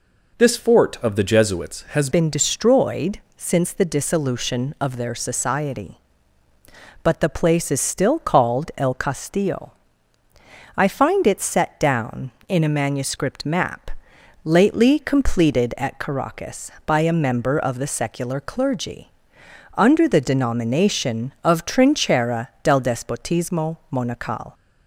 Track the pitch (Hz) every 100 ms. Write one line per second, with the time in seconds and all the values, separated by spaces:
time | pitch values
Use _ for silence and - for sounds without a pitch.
0 | _ _ _ - 233 240 - 226 - -
1 | 117 101 95 110 110 87 76 - - 147
2 | 139 170 160 147 - - 226 262 110 120
3 | 160 208 _ _ - 175 175 - 180 147
4 | - 170 135 120 - 123 131 - 139 120
5 | 120 117 - - 127 135 147 113 95 -
6 | _ _ _ _ _ _ _ - - -
7 | 160 160 160 - 170 170 - 139 - -
8 | 196 320 - 147 120 123 165 - 135 127
9 | - 135 - 202 196 - - _ _ _
10 | _ _ _ _ _ - - - 190 -
11 | 294 392 269 190 - 185 170 _ 147 123
12 | 117 127 131 _ - 185 156 147 139 143
13 | 135 - 135 - 143 170 101 - - -
14 | _ _ - _ 160 165 202 - 247 294
15 | - 285 - - 156 127 120 - 135 -
16 | - 135 - - - - - - - 156
17 | 165 170 139 123 123 151 127 123 143 -
18 | 117 - 123 139 - - 269 214 - -
19 | - _ _ _ - - - - 214 320
20 | 330 170 131 135 120 117 113 139 202 -
21 | 135 113 127 _ 165 165 - - 262 302
22 | - 139 120 117 117 _ 160 139 127 117
23 | - 120 - 170 165 170 160 165 _ 131
24 | 120 117 - 110 110 _ _ _